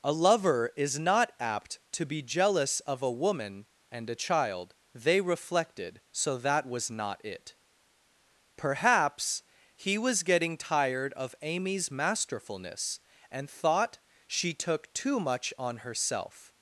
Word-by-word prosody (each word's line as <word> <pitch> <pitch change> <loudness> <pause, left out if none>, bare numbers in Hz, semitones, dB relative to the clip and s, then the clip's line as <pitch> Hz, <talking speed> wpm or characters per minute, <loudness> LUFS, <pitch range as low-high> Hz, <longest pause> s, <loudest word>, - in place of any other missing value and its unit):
A 140 - +2
lover 170 - +5
is 145 0 0
not 190 +10 +4
apt - - -4
to 165 - -2
be 155 +1 -5
jealous 170 +1 +3
of 135 -3 -5
a 130 -2 0
woman 110 - -2 0.2
and 120 -1 -9
a 115 - -4
child, 90 -5 -1 0.2
they 165 +10 +4
reflected, 170 -2 -2
so 130 - 0
that 140 +2 +1
was 125 -2 -3
not 105 -3 -6
it. - - -11 1.0
Perhaps - - +3 0.3
he 195 +2 0
was 240 -4 +3
getting 170 -2 +3
tired 140 -3 0
of 130 -1 -7
Amy's 180 +3 -2
masterfulness 135 - -3 0.3
and 135 +2 -8
thought 165 +8 +1 0.3
she 175 -2 0
took 160 +1 -3
too 270 -2 0
much 125 -6 -2
on 120 -2 -5
herself 115 -1 -3
150 Hz, 135 wpm, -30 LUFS, 125-180 Hz, 1.0 s, lover